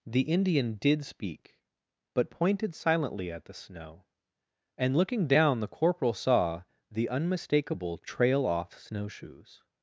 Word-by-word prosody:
The 125 Hz, +3 st, +2 dB
Indian 155 Hz, -, +1 dB
did 145 Hz, +7 st, +2 dB
speak, 100 Hz, -, -11 dB, 0.5 s
but 125 Hz, -, +1 dB
pointed 195 Hz, +2 st, 0 dB
silently 145 Hz, -, -1 dB
at 85 Hz, -2 st, -11 dB
the -, -, -16 dB
snow, 80 Hz, +2 st, -15 dB, 0.7 s
and 130 Hz, +2 st, +1 dB
looking 190 Hz, 0 st, +2 dB
down 140 Hz, -2 st, +5 dB
the 105 Hz, -, -3 dB
corporal 160 Hz, -, +1 dB
saw 90 Hz, -7 st, +1 dB, 0.3 s
the 115 Hz, +2 st, -2 dB
unmistakable 145 Hz, -, -1 dB
trail 130 Hz, +7 st, +1 dB
off 85 Hz, 0 st, -3 dB
snowshoes. 105 Hz, -1 st, -11 dB
130 Hz, 130 wpm, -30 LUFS, 105-160 Hz, 0.7 s, down